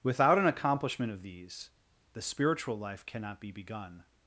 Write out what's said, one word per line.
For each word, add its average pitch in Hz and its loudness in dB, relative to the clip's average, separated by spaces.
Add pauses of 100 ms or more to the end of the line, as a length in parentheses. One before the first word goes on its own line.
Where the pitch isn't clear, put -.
Without 139 6
an 190 4
accomplishment 135 0
of 95 -10
these, 90 -14 (460)
the 113 -8
spiritual 143 0
life 101 -8
cannot 104 -8
be 104 -10
begun. 92 -10 (240)